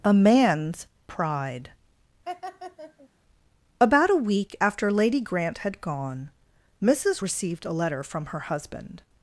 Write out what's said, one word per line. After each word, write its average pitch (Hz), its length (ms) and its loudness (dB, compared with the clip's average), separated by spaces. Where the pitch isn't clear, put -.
A 208 120 6
MAN'S 196 720 4
PRIDE. 139 640 -6
About 285 320 6
a 320 120 4
week 202 360 0
after 202 320 0
Lady 233 300 2
Grant 170 380 -4
had 196 200 -6
gone, 139 500 -8
Missus 285 420 2
Received 175 440 -6
a - 60 -6
letter 160 320 -2
from 151 240 -8
her 151 140 -8
husband. - 600 -10